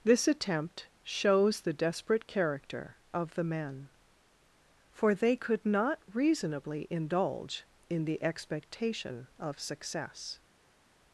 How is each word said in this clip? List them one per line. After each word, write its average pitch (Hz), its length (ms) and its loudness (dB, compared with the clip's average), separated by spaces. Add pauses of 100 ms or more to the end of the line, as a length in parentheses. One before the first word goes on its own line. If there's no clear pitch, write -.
This 233 240 6
attempt 175 600 -2 (160)
shows 202 580 4
the 170 120 -2
desperate 165 520 0
character - 720 -4 (180)
of 170 220 -4
the 175 80 -2
men; 147 460 -6 (1000)
for 214 240 2
they 233 220 4
could - 280 -2
not 214 360 2 (120)
reasonably 170 760 0
indulge 160 760 -2 (220)
in 165 180 -2
the 156 180 -2
expectation 151 1040 -6 (120)
of 151 180 -8
success. - 800 -10 (760)